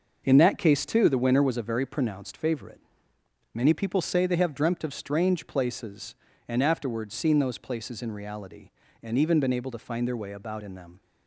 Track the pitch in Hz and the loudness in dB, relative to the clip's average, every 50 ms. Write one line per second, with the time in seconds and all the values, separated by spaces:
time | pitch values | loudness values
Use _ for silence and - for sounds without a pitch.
0 | _ _ _ _ _ 139 131 139 160 190 - - - 165 147 - - - - - | _ _ _ _ _ 6 8 8 8 8 4 4 4 4 4 4 0 0 2 4
1 | 226 143 135 123 123 131 127 139 143 135 117 120 107 110 117 123 135 - - - | 4 4 4 4 2 4 4 4 2 2 0 -2 -4 -2 -2 -2 -2 -2 -2 -2
2 | 131 110 98 95 98 - - - - 160 160 131 98 95 - - _ _ _ _ | -2 -2 -2 -6 -12 -14 -10 -4 -2 -2 -2 -2 -6 -16 -18 -20 _ _ _ _
3 | _ _ _ _ _ _ _ _ _ _ _ 113 123 147 160 - 202 180 - 190 | _ _ _ _ _ _ _ _ _ _ _ 2 2 2 4 2 0 0 0 -2
4 | - - - 180 180 180 180 165 180 170 139 127 147 170 180 - - 147 - - | -2 0 0 0 2 2 2 2 0 0 0 0 0 0 2 0 -4 -8 -8 -10
5 | - - 147 160 180 185 185 170 - - - 143 127 123 - - - 104 101 104 | -4 -2 0 2 2 2 2 0 -4 -4 -2 0 0 0 -4 -6 -10 -10 -10 -12
6 | - - - _ _ _ _ _ _ - 117 123 135 151 165 - - 131 113 113 | -16 -18 -18 _ _ _ _ _ _ -4 -2 0 2 2 0 0 -2 -6 -4 -4
7 | 110 104 - - - 160 151 147 139 127 120 - - - 127 113 - - 120 104 | -6 -8 -8 -2 0 2 2 2 2 0 -4 -8 -8 -8 -8 -8 -6 -10 -10 -8
8 | 123 113 104 104 101 104 104 107 101 92 90 90 87 87 _ _ _ _ _ _ | -6 -8 -6 -6 -8 -8 -8 -8 -10 -12 -14 -18 -20 -20 _ _ _ _ _ _
9 | - 113 113 127 151 160 170 156 135 127 127 123 123 131 117 110 - - 117 120 | -8 -2 0 0 2 4 2 2 2 2 0 -2 -4 -6 -10 -10 -8 -6 -4 -2
10 | 120 123 123 117 104 98 101 101 101 110 107 107 107 101 95 95 87 85 87 92 | -2 -2 -2 -4 -6 -8 -10 -10 -10 -8 -10 -8 -10 -10 -12 -14 -14 -16 -20 -20
11 | _ _ _ _ _ | _ _ _ _ _